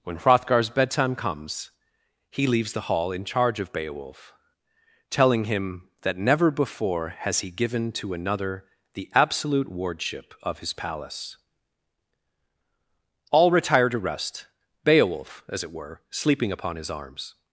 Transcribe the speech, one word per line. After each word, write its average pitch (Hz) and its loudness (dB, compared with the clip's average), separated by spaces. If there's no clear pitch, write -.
When 87 -6
Hrothgar's 120 4
bedtime 131 0
comes 76 -6
he 139 0
leaves 113 0
the 104 -6
hall 87 0
in 92 -6
charge 123 0
of 95 -6
Beowulf, 73 -8
telling 123 4
him 98 -4
that 92 -2
never 147 4
before 104 -2
has - -4
he 92 -10
given 113 -2
to 101 -6
another 95 -4
the - -10
absolute 143 2
wardship 87 -6
of 87 -6
his - -8
palace. - -10
All 165 6
retire 143 4
to 120 -2
rest, - -6
Beowulf, 101 2
as 95 -6
it 80 -12
were, 78 -12
sleeping 139 0
upon 87 -6
his 80 -8
arms. 71 -12